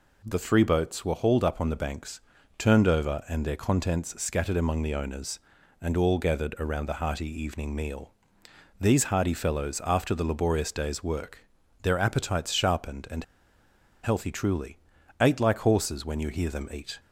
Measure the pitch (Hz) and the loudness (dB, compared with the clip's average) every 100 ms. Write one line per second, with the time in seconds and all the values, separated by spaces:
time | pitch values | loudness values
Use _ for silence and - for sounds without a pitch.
0 | _ _ 107 92 - 110 107 80 80 - | _ _ -6 -6 4 4 6 4 0 -6
1 | 90 80 113 123 90 - 82 71 71 71 | -6 0 2 4 2 0 -2 -2 -6 -8
2 | - - _ _ _ - 110 110 95 80 | -12 -18 _ _ _ 0 6 6 6 4
3 | 73 73 - 82 80 - - 92 92 85 | 2 -4 -4 -4 -2 -4 0 0 2 -2
4 | 82 - - 92 82 87 82 80 78 71 | -4 -8 -4 -2 0 0 0 0 -2 -2
5 | 67 67 69 - _ _ _ _ 85 87 | -4 -8 -10 -12 _ _ _ _ -2 2
6 | 90 92 82 76 76 - 78 73 73 76 | 2 2 0 0 -4 -4 -4 -4 -4 -4
7 | 80 73 78 80 78 80 73 73 76 69 | -4 -4 -6 -6 -8 -6 -6 -4 -6 -8
8 | 67 _ _ _ - - - _ 98 139 | -14 _ _ _ -20 -20 -20 _ 4 4
9 | - 95 90 80 85 73 71 - - 90 | 4 2 2 0 -2 -2 -4 -6 0 0
10 | - 85 82 78 85 80 76 - 73 73 | 0 -2 0 0 2 0 -2 -4 -4 -4
11 | 85 76 71 - _ _ _ _ 92 90 | -4 -4 -6 -16 _ _ _ _ 0 2
12 | 104 139 - 90 85 - 98 85 - 69 | 2 0 -2 -4 -2 0 2 0 -4 -12
13 | - 80 - _ _ _ _ _ _ _ | -8 -8 -10 _ _ _ _ _ _ _
14 | - 104 95 - 104 90 65 - _ _ | -2 0 -2 -2 0 0 -4 -14 _ _
15 | _ _ 127 127 113 104 113 107 - 71 | _ _ 2 4 2 4 4 4 0 -6
16 | 78 78 78 78 82 71 71 73 - - | -4 -4 -4 -2 -4 -4 -8 -10 -12 -16
17 | _ | _